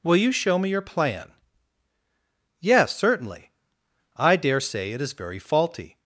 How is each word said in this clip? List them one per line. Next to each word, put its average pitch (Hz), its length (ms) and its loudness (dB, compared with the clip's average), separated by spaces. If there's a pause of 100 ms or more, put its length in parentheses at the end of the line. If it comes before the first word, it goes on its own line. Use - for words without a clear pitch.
"Will 170 140 4
you 226 140 2
show 190 260 0
me 190 100 0
your 196 140 -2
plan?" 139 500 -4 (1300)
"Yes, 208 360 2
certainly. 156 560 -2 (680)
I 160 180 4
dare 135 260 0
say 101 320 -6
it 123 80 -8
is 139 120 -6
very 90 240 -10
faulty. 151 680 -4